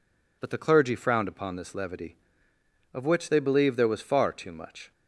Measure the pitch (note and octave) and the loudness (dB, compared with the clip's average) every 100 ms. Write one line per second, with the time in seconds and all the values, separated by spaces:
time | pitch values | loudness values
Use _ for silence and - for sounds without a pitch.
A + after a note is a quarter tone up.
0 | _ _ _ _ - - - D#3+ B2+ A#2 | _ _ _ _ -8 -6 4 4 4 -2
1 | - A#2 F#2+ - G2 F2+ F2 G2 F#2+ F2+ | 0 0 -2 -6 -8 -8 -10 -8 -8 -8
2 | E2 _ _ _ _ _ _ _ _ C3+ | -12 _ _ _ _ _ _ _ _ -6
3 | C3+ E3+ - D3+ C3+ C3+ C#3+ A#2+ A#2 G#2+ | 0 0 2 0 4 4 2 2 2 0
4 | - C#3 G2+ - F#2+ E2 E2+ - - _ | 0 2 2 -2 -14 -14 -16 -18 -20 _